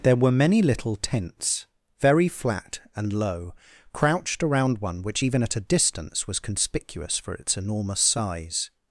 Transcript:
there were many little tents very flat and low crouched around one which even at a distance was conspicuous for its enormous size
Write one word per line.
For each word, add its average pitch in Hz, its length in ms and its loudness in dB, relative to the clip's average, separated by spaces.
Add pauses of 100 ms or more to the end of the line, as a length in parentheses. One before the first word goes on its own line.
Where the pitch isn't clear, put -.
there 127 120 6
were 127 160 4
many 156 320 6
little 117 320 2
tents - 720 -4 (320)
very 156 280 6
flat - 540 -4 (140)
and 104 180 -2
low 90 400 -4 (400)
crouched - 480 0
around 131 380 2
one 92 240 -6
which 107 200 -4
even 127 200 2
at 113 160 -2
a 98 80 -6
distance - 600 -2
was 101 140 -6
conspicuous - 800 -6
for - 160 -8
its - 240 -6
enormous 101 440 -4
size 85 680 -2 (220)